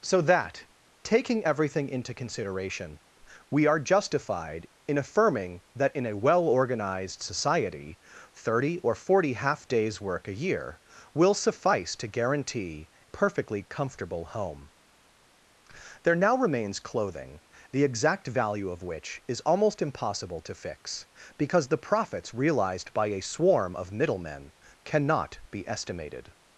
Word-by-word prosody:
So 190 - +4
that, 180 +2 +3 0.4
taking 230 0 +2
everything 150 -2 +1
into 125 -2 -6
consideration, 95 - -7 0.5
we 150 +2 +5
are 150 +1 +5
justified 130 - 0 0.2
in 145 -1 +1
affirming 140 - +2
that 140 0 +2
in 140 -5 -3
a 110 -2 -4
well 170 - +5
organized 105 - 0
society 75 +1 -1 0.3
thirty 140 +10 0
or - - +1
forty 185 -8 +3
half 140 +3 -1
days' 110 -1 0
work 100 -2 -5
a - - -5
year - - -3 0.3
will 180 +6 +7
suffice 205 -1 +1
to 120 - -6
guarantee 110 - -2 0.2
perfectly 190 - -1
comfortable 100 - -6
home. 85 -7 -8 1.3
There 170 0 +5
now 210 +8 +5
remains 115 - 0
clothing, 80 -8 -6 0.3
the 140 +2 +3
exact 155 - +2
value 105 -6 -1
of 90 0 -11
which 90 - -9
is 125 - -3
almost 205 +6 +4
impossible 150 -7 -4
to - - -11
fix, - - -9 0.3
because 150 -1 +2
the 155 - 0
profits 210 - -1
realized 125 - 0
by 105 -1 +1
a 100 -2 -3
swarm 125 - +3
of 90 +2 -8
middlemen 75 -9 -3 0.3
cannot 155 +1 +1
be - - -8
estimated. - - -7
130 Hz, 130 wpm, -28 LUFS, -, 1.3 s, will